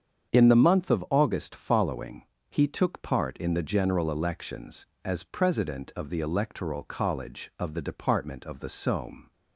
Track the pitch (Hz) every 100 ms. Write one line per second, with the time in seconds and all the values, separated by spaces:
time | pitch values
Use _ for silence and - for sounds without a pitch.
0 | _ _ _ 123 120 120 156 190 - 107
1 | - 139 147 90 - - - 113 87 62
2 | 58 62 _ _ _ - 143 - 180 -
3 | - 120 67 - 87 85 78 101 95 90
4 | 80 76 85 85 - 57 55 - - _
5 | 95 90 - - 185 123 80 69 69 -
6 | 73 82 78 90 110 - 85 73 - -
7 | 101 73 60 62 - _ 85 78 76 -
8 | - 107 76 67 78 69 67 - 131 92
9 | 58 - - _ _